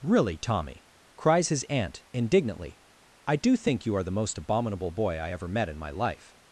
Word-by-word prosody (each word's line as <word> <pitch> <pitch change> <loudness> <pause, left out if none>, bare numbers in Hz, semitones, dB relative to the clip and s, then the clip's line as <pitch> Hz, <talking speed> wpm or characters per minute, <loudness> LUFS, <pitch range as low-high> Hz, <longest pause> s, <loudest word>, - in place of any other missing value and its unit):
"Really, 220 - +4
Tommy," 90 - -3 0.3
cries 165 +2 +5
his 150 -5 0
aunt, 140 -4 -2
indignantly, 125 +10 +1 0.5
"I - - +4
do 250 +1 +4
think 130 - 0
you 110 -3 0
are 95 - +1
the 90 - -6
most 105 0 -1
abominable 105 -5 -2
boy 90 -1 -1
I 80 +1 -5
ever 90 0 -7
met 110 +4 0
in 75 - -9
my 75 -1 -9
life. 70 - -4
110 Hz, 195 wpm, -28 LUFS, 90-140 Hz, 0.5 s, cries